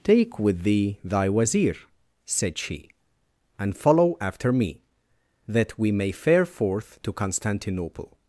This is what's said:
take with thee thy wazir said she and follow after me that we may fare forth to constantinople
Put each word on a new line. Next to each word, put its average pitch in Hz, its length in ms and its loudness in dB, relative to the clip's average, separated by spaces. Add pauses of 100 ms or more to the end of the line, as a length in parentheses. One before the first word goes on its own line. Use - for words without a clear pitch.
take 233 360 4
with 98 240 2
thee 101 400 2
thy 98 260 0
wazir 113 460 2 (500)
said - 320 -4
she - 320 -10 (680)
and 101 180 -4
follow 170 400 4
after 127 320 -4
me 117 300 0 (680)
that 110 320 -2
we 107 140 2
may 101 200 -2
fare 170 340 2
forth 104 560 -4
to 104 100 -6
constantinople 95 1040 -6 (120)